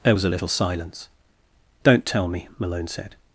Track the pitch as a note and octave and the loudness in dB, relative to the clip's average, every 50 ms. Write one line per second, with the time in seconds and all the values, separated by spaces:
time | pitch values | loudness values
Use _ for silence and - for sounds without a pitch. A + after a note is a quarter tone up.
0 | _ B2 G#2+ F#2+ F#2+ F#2 F2+ F2 - F2 - - G#2+ F2+ F2+ E2+ E2 F2 - - | _ 4 4 4 2 0 0 -2 -2 -4 -2 -2 0 -2 -2 -4 -8 -10 -14 -16
1 | - _ _ _ _ _ _ _ _ _ _ _ _ _ _ _ _ C#3 B2+ A2+ | -20 _ _ _ _ _ _ _ _ _ _ _ _ _ _ _ _ 4 4 4
2 | - - - A2 F#2 E2+ F2 E2+ - - - - G#2+ F2 F2 F2 E2+ E2 - - | 2 -2 -2 -2 -2 -2 -4 -6 -8 -12 -10 -8 -6 -4 -4 -6 -6 -8 -8 -12
3 | G2 G#2 - _ _ _ | -12 -14 -18 _ _ _